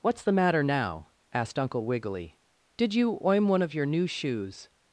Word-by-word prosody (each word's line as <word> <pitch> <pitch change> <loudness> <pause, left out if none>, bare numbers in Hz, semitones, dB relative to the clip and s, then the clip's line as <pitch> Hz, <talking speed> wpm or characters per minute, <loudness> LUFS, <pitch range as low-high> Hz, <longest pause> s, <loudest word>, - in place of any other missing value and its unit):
"What's 235 +3 0
the 205 - +1
matter 180 -5 +4
now?" 120 - -1 0.2
asked 120 +4 -3
Uncle 125 -4 -2
Wiggily. 100 -9 -5 0.4
"Did 235 -2 +1
you 235 -3 +2
oim 200 +3 +4
one 185 -1 +4
of 160 -3 -3
your 145 -2 -1
new 165 +5 +1
shoes?" 110 - -5
145 Hz, 185 wpm, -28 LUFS, 115-190 Hz, 0.4 s, matter